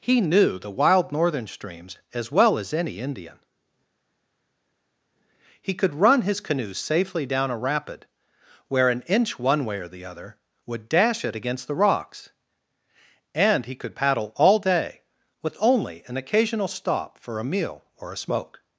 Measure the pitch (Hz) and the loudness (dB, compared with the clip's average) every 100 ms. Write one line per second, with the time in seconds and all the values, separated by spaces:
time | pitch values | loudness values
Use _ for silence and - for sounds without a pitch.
0 | - 254 175 185 165 92 104 101 151 185 | 2 2 4 4 4 0 -8 0 4 4
1 | 139 147 170 147 110 - 101 85 90 - | 2 0 0 0 -8 -10 -12 -12 -16 -18
2 | _ 123 113 151 226 135 98 156 156 92 | _ -8 -2 4 4 2 -2 -4 -4 -4
3 | 135 120 82 71 _ _ _ _ _ _ | -6 -8 -12 -18 _ _ _ _ _ _
4 | _ _ _ _ _ _ _ _ _ _ | _ _ _ _ _ _ _ _ _ _
5 | _ _ _ _ _ _ - 190 180 147 | _ _ _ _ _ _ -6 0 0 4
6 | 208 269 185 202 - 139 104 95 - 156 | 4 4 2 -4 -2 -2 -2 -8 -2 0
7 | 190 170 131 131 135 117 123 147 - 82 | 0 -4 -2 -2 -2 -2 -2 -4 -6 -16
8 | _ _ _ _ _ - _ 131 127 120 | _ _ _ _ _ -20 _ 2 4 2
9 | - 208 233 - 123 147 117 101 87 92 | 0 2 2 0 2 2 0 -4 -8 -12
10 | 90 87 92 - _ _ - 117 110 160 | -12 -12 -16 -18 _ _ -10 -10 0 2
11 | 226 226 120 110 123 120 - 147 202 113 | 2 0 -6 -4 -4 -6 -6 0 2 2
12 | - - - _ _ _ _ _ _ _ | -4 -18 -20 _ _ _ _ _ _ _
13 | _ _ _ 147 208 165 120 131 113 - | _ _ _ 0 2 2 -2 -8 -8 -2
14 | 139 131 107 - 160 214 190 175 95 - | 0 0 -2 4 6 6 2 0 0 -8
15 | _ _ _ _ 160 - 220 254 110 82 | _ _ _ _ -8 0 2 4 0 -8
16 | - 127 131 214 226 220 190 - - 127 | -8 -8 0 0 2 -2 -4 -4 -2 -2
17 | 80 _ - 110 120 196 131 73 _ _ | -4 _ -8 -4 -2 -2 -4 -6 _ _
18 | 87 95 - 117 - - _ | -10 -10 -4 -4 -4 -18 _